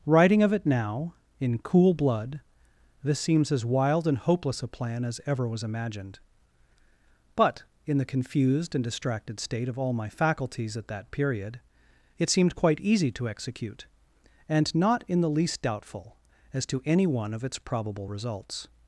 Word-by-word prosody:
Writing 175 +7 +8
of 210 -1 +6
it 210 -4 0
now, 130 +4 0 0.3
in 120 -4 -1
cool 180 - +6
blood, 135 -3 -1 0.6
this 145 0 0
seems 155 -3 +3
as 135 -5 +1
wild 135 +7 +2
and 145 -3 +3
hopeless 145 -3 0
a - - -4
plan 120 +1 -5
as 120 -1 -6
ever 130 -4 0
was 115 -1 -5
imagined. 110 -4 -7 1.2
But, - - +3 0.2
in 150 -2 +1
the 135 - -1
confused 135 +4 0
and 140 -4 0
distracted 115 -2 -5
state 125 -1 -4
of 130 - -7
all 130 -1 -1
my 110 -2 -4
faculties 125 -6 -2
at 115 -3 -9
that 105 -3 -10
period, 125 -5 -3 0.6
it 170 - +2
seemed 180 -3 +4
quite 160 -3 +3
easy 195 - +3
to 120 -1 -5
execute, 115 0 -9 0.6
and 155 -1 +2
not 215 +9 +3
in 175 -1 +2
the 165 - +2
least 155 +2 0
doubtful 105 - -7 0.3
as 130 - -3
to 130 - -4
any 170 +6 +4
one 120 - -1
of 110 +2 -7
its 135 -1 -5
probable 105 -4 -6
results. 105 0 -8
130 Hz, 170 wpm, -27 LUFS, 115-155 Hz, 1.2 s, Writing